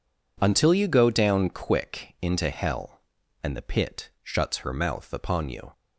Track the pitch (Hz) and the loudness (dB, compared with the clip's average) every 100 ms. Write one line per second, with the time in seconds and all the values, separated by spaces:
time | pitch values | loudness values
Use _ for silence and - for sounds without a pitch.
0 | _ _ _ - 101 98 156 190 202 135 | _ _ _ 0 2 4 4 4 4 4
1 | 120 113 104 98 92 - - 76 - - | 4 4 2 4 0 -2 0 0 0 -16
2 | - _ 87 87 78 - 85 60 50 _ | -18 _ -2 0 -2 -2 -4 -4 -8 _
3 | _ _ _ _ 73 65 - 113 - - | _ _ _ _ -6 -6 -4 -2 -2 -6
4 | - _ - - 76 - 67 65 85 55 | -18 _ -6 -4 -4 -4 -6 -4 -4 -4
5 | - - - 90 71 55 - _ _ | -8 -8 -4 -4 -4 -8 -12 _ _